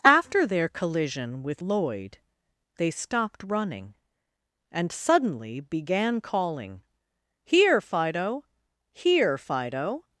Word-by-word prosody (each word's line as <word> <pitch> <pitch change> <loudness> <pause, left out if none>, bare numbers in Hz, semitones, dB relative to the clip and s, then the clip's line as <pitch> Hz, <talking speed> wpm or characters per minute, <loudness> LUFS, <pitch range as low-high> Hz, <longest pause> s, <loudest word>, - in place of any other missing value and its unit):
After 335 +6 +8
their 175 -5 +1
collision 140 -8 -4
with 150 +3 -6
Lloyd 175 - -3 0.6
they 170 -1 +1
stopped 225 +6 -3
running, 195 - -5 0.8
and 170 +1 -3
suddenly 150 - +1
began 185 +11 -1
calling, 150 - -4 0.6
"Here, 360 - +6
Fido! 180 - -2 0.5
Here, 355 - +3
Fido!" 135 - -4
170 Hz, 95 wpm, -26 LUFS, 135-225 Hz, 0.8 s, After